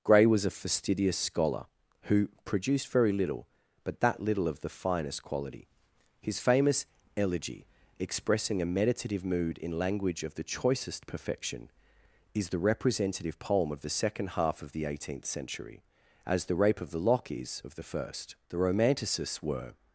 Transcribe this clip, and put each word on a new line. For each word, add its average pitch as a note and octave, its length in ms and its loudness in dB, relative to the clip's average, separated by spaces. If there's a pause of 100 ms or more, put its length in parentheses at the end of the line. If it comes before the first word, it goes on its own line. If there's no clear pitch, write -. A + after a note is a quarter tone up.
Gray G#2+ 220 10
was A2 200 6
a F#2 60 2
fastidious F#2+ 640 0
scholar, D2 500 -2 (360)
who G#2 260 2 (140)
produced C3 440 -2
very A#2 240 4
little, D#2+ 360 -2 (360)
but - 160 -6
that A#2+ 200 2
little G2+ 280 0
of D2+ 140 -4
the - 140 -8
finest E2 460 -2
quality. C2+ 460 -8 (520)
His - 200 -6
famous C#3 480 2 (280)
Elegy, F2 520 -2 (320)
expressing G2+ 640 -2
a F2 80 -2
meditative G#2 520 0
mood F2 360 -2
in E2 180 -4
language F#2+ 460 -2
of D#2+ 100 -8
the D#2+ 100 -8
choicest - 640 -2
perfection, - 640 -8 (640)
is G2+ 160 -2
the F#2 80 -2
representative F#2+ 800 0
poem F2+ 340 2
of D2 100 -6
the D2+ 80 -6
second G#2 400 -2
half D#2+ 340 0
of D2 80 -12
the D#2 140 -4
eighteenth D2 400 -6
century, A1 580 -10 (420)
as F2+ 200 0
the F2+ 100 0
Rape G2+ 260 4
of D#2+ 80 -8
the E2 100 -4
Lock A#2 300 2
is B1+ 340 -8
of C#2 100 -14
the D#2+ 100 -10
first. - 520 -8 (140)
The F2 80 -4
romanticists G2+ 840 2
were B1+ 340 -4 (180)